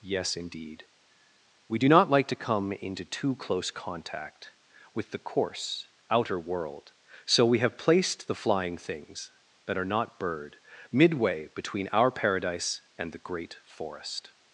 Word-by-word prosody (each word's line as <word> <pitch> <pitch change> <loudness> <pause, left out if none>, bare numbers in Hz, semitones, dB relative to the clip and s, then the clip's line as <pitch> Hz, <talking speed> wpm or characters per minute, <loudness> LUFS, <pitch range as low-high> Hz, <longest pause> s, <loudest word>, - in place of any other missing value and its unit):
"Yes, 95 -2 -1
indeed. 80 -2 -11 0.8
We 115 0 -2
do 135 - +5
not 170 +5 +9
like 140 -1 +6
to 125 - -2
come 100 -5 -1
into 95 -1 -7
too 135 +7 -2
close 90 -6 -2
contact - - -10 0.4
with - - -6
the - - -5
coarse, - - -3 0.2
outer 115 -5 +2
world, 90 +2 -7 0.3
so 120 - +7
we 120 0 +5
have 125 -2 +1
placed 180 +3 +3
the - - -2
flying 90 -5 0
things - - -10 0.4
that 100 - -2
are 95 - -1
not 115 +3 -2
bird 75 -3 -6 0.3
midway 130 - +4
between 100 -2 -5
our 130 - +6
Paradise 90 -6 -1 0.2
and - - -6
the - - -12
great 85 -2 -9
forest. - - -9
100 Hz, 150 wpm, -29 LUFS, 90-120 Hz, 0.8 s, not